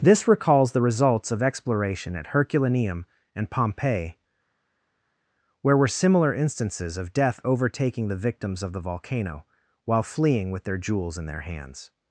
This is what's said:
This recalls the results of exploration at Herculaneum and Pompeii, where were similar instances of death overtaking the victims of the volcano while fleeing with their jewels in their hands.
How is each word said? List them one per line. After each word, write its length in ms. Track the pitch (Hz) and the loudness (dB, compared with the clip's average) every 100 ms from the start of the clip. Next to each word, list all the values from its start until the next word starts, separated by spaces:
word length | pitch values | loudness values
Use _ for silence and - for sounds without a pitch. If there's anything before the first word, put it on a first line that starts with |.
This 240 | 165 208 - | 6 4 4
recalls 440 | 214 - 143 131 | 2 6 4 4
the 100 | 127 | 2
results 500 | 120 113 135 113 - | 2 2 2 2 -2
of 120 | 110 | -2
exploration 720 | 131 - 123 107 101 95 - | -2 -2 -4 -2 -2 -4 -6
at 120 | 87 78 | -8 -2
Herculaneum 760 | 143 139 151 131 123 107 87 87 _ _ | 0 2 2 2 2 0 -4 -10 _ _
and 160 | - 107 | -8 -4
Pompeii, 680 | - 113 - 139 104 82 - _ _ _ _ _ _ _ _ _ _ _ _ _ _ | -2 -2 0 -2 -2 -4 -12 _ _ _ _ _ _ _ _ _ _ _ _ _ _
where 160 | 139 139 | 2 4
were 100 | 135 | 4
similar 460 | - 185 185 151 | 2 4 4 2
instances 640 | 113 151 - 107 - 87 85 | 0 -4 -2 -6 -4 -8 -6
of 160 | 90 | -4
death 260 | 139 135 - | 0 0 0
overtaking 640 | 123 127 123 - 131 120 107 | -2 0 -2 -2 -4 -2 -4
the 80 | 95 | -2
victims 460 | 117 - 104 90 | -4 -4 -8 -6
of 100 | 95 | -6
the 80 | 90 | -6
volcano 640 | 87 87 - 127 95 73 - _ _ _ | -8 -8 -6 -4 -4 -8 -16 _ _ _
while 180 | - 113 | 0 0
fleeing 480 | 110 - 156 120 92 | 0 0 2 2 -2
with 140 | 92 | -6
their 140 | - 95 | -4 -6
jewels 400 | 90 104 87 82 | -2 -4 -4 -6
in 80 | 78 | -8
their 140 | 78 | -8
hands. 500 | 78 80 67 67 - _ _ | -10 -12 -12 -18 -20 _ _